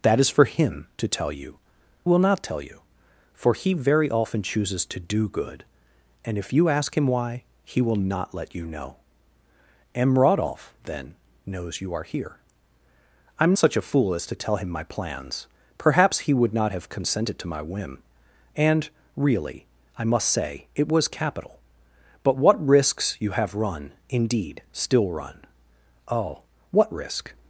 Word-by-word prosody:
"That 110 +2 +5
is 135 - +6
for - - +7
him - - -1
to - - -2
tell 75 - -2
you, 70 -2 -13 0.4
will 175 0 +5
not 195 0 +3
tell 70 - -5
you, - - -16 0.5
for 120 -1 +2
he 190 0 -1
very 150 -1 +3
often 115 -2 -1
chooses 100 -3 -1
to - - -8
do 105 +5 -1
good, - - -7 0.6
and 110 -2 -4
if 100 +5 -6
you 165 +3 +5
ask 145 -1 0
him 145 -3 +3
why, 120 -1 -2 0.2
he 125 - -1
will 115 -2 +1
not 95 -2 -3
let - - -9
you 85 -1 -8
know." 70 -5 -11 1.0
"M. 130 +1 +3
Rodolph, 130 - +2
then, - - -10 0.3
knows 90 -3 -7
you 90 -3 -6
are - - -5
here?" - - -8 1.0
"I'm 170 +5 +6
such 160 - +4
a - - +2
fool 125 -10 +1
as 85 - -5
to - - -6
tell 105 -1 -2
him 95 -2 -7
my 80 -2 -6
plans; 70 - -8 0.3
perhaps 180 0 +5
he - - +6
would 120 -4 +3
not 110 -2 +1
have 90 -4 -8
consented 110 0 -2
to 90 - -8
my 75 -3 -6
whim, 90 -4 -9 0.5
and, 155 0 +3 0.3
really, 140 -7 -1 0.3
I - - -4
must 115 0 +2
say - - 0
it 145 +1 +1
was 160 -1 +3
capital." - - -6 0.6
"But 135 -1 +3
what 155 +3 +6
risks 140 -1 +5
you 105 -3 -2
have 100 +1 -2
run, 80 -10 -4 0.2
indeed, 115 - -2
still 115 -7 +2
run." 75 -5 -10 0.6
"Oh, - - -4 0.3
what - - +4
risk? - - -7
110 Hz, 170 wpm, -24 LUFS, 90-140 Hz, 1.0 s, for